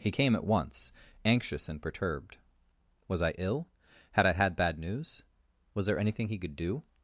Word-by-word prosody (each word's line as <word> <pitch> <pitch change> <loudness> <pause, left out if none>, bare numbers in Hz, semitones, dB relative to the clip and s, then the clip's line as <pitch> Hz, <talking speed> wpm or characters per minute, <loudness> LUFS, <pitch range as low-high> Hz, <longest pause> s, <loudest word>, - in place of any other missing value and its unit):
He 105 - +1
came 135 +1 +5
at - - -1
once; - - +1 0.3
anxious 110 -9 +3
and 75 -2 -8
perturbed. - - -4 0.7
Was 95 -2 -1
I 80 -2 +3
ill? 95 - -2 0.4
Had 105 - +6
I 95 - +7
had 95 -1 +3
bad 85 -3 +2
news? 105 - -5 0.5
Was 100 - 0
there 105 +1 +2
anything 110 +2 0
he 110 -1 -3
could 90 -6 -8
do? 95 - -3
95 Hz, 180 wpm, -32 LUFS, 85-110 Hz, 0.7 s, I